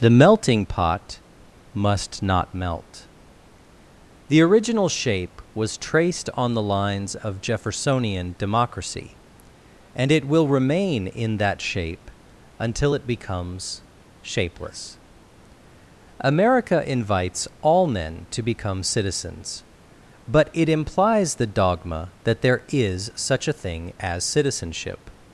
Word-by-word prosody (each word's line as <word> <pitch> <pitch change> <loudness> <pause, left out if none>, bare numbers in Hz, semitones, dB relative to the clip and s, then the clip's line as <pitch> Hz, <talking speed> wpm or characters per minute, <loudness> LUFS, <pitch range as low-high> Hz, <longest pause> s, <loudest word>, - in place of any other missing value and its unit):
The 115 - +7
melting 125 - +7
pot 85 -3 -2 0.6
must 100 0 -1
not 95 -2 0
melt. 90 -3 -8 1.2
The 155 +3 +7
original 215 +3 +5
shape 90 - -2
was 110 -1 -3
traced 165 +2 0
on 120 -1 0
the 110 - 0
lines 100 -1 -2
of 100 -3 -8
Jeffersonian 110 -5 -2
democracy; 115 +4 -3 0.8
and 130 +4 +1
it 155 -3 +4
will 155 +1 +4
remain 140 - +1
in 110 +1 -4
that 100 -1 0
shape 85 -2 -5 0.5
until 120 +6 0
it 140 - -3
becomes 95 -5 -6 0.4
shapeless. - - -6 1.3
America 185 - +4
invites 95 -7 -1
all 175 +4 +5
men 85 - -5
to 120 - -3
become 105 -5 -4
citizens; 100 -1 -3 0.6
but 155 +5 +4
it 165 -1 +1
implies 185 +3 +2
the 115 -5 -3
dogma 90 -3 -1
that 115 0 0
there 125 -1 +3
is 105 -6 -1
such 135 +2 -1
a 150 -1 -2
thing 85 -1 -9
as 90 -1 -3
citizenship. 135 - -2
115 Hz, 115 wpm, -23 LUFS, 95-145 Hz, 1.3 s, The